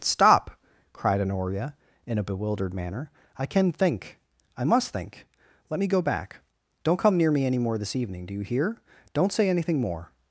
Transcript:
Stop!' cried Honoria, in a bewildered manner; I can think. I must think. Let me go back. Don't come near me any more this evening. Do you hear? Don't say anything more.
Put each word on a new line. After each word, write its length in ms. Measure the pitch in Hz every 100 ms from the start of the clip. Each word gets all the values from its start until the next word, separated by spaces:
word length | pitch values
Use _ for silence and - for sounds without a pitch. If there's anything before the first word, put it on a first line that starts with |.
Stop!' 560 | - - 202 151 - - _ _ _
cried 280 | - 110 101
Honoria, 540 | 98 95 92 98 131 - _ _
in 120 | - 110
a 60 |
bewildered 500 | 101 95 107 107 95
manner; 380 | 95 87 101 151 _ _ -
I 80 |
can 260 | 139 196 190
think. 480 | - 185 107 - - _ _ _ -
I 60 |
must 260 | 131 247 -
think. 360 | 101 85 - - _ _ _ _
Let 100 | 156
me 100 | 196
go 140 | 190
back. 400 | 165 85 87 - _ _ _ _
Don't 160 | 156 175
come 180 | 220 180
near 140 | 160
me 140 | 147
any 140 | 135 127
more 180 | 117 113
this 180 | 101
evening. 300 | 131 113 90
Do 80 | 90
you 80 | 101
hear? 360 | 98 123 180 233 _ - _
Don't 200 | 151 190
say 160 | - 202
anything 320 | 180 165 156
more. 320 | 107 82 85 _ _